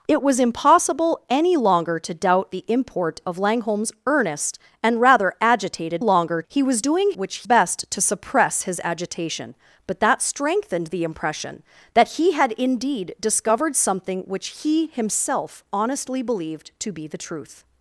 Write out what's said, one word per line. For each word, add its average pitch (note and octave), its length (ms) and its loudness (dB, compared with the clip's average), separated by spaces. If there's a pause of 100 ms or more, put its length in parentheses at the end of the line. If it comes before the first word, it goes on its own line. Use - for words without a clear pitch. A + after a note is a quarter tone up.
It C#4+ 160 2
was C4 160 2
impossible D4 800 4 (100)
any E4 260 2
longer F3 440 2
to G3 140 -8
doubt F#3 380 2
the F#3 160 -10
import F#3 580 -2
of F3 120 -4
Langholm's G#3+ 560 -2 (120)
earnest A3+ 520 -2 (260)
and A3+ 180 2
rather A#3 380 6
agitated F#3 640 0
longer. E3+ 500 2
He - 140 -2
was B3+ 220 0
doing F4+ 300 2
which - 340 -8
best G#3 500 2
to G3+ 100 -4
suppress - 600 0
his F3+ 200 -6
agitation, E3 680 -6 (320)
but F#3 140 -6
that A3+ 220 4
strengthened C#4+ 680 -4
the E3+ 160 -4
impression D#3 580 -6 (320)
that A#3 160 6
he F4 220 2
had C#4+ 200 2
indeed B3+ 680 -2
discovered A#3 560 0
something F#3+ 480 -2
which - 380 -8
he D#4 260 0
himself A3 840 -4
honestly B3+ 500 -4
believed E3+ 580 -6
to G#3+ 120 -6
be D#3 160 -10
the D3 100 -10
truth. - 460 -12 (160)